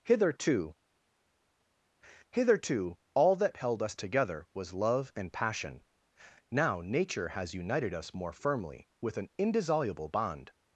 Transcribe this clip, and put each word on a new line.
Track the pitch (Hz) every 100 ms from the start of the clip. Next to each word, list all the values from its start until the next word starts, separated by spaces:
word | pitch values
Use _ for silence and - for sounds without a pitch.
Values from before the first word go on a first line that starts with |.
Hitherto | - 233 185 - - 120 78 - _ _ _ _ _ _ _ _ _ _ _ _ - - _
hitherto | 233 247 208 - 123 90 90 _
all | 135 165
that | 190 202 -
held | 127 110
us | 107
together | - 98 127 110 78 85
was | 98 90
love | 95 110 127 135
and | - 90
passion. | - 113 107 78 65 _ _ _ _ - - _
Now | 127 156 92
Nature | 87 131 185 - 85
has | 98 90
united | 90 87 143 110
us | 85 78
more | 92 87
firmly | - 143 135 82 62 - _
with | 113 107
an | 101 -
indissoluble | 208 226 165 156 123 80 78
bond. | 104 110 73 67 _ _